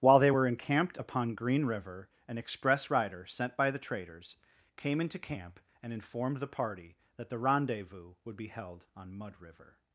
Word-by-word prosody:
While 135 +1 +12
they 140 +1 +8
were 135 -1 +6
encamped 145 +8 +1
upon 120 -3 -2
Green 125 +7 +2
River, 95 -6 -5 0.2
an 120 - -7
express 135 +4 +1
rider, 95 -4 +1
sent 125 +4 -4
by 135 0 +4
the 140 - -4
traders, 85 -6 -9 0.4
came 145 +2 -1
into 165 +2 -2
camp 95 - -10 0.2
and 120 - -9
informed 120 +5 -4
the 140 +1 -7
party 90 -7 -5 0.2
that 120 - -11
the 120 - -5
rendezvous 110 -9 0
would 115 0 -12
be 110 0 -9
held 90 -6 -12
on 95 -1 -15
Mud 100 -1 -12
River. 85 -2 -22
115 Hz, 180 wpm, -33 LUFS, 95-135 Hz, 0.4 s, While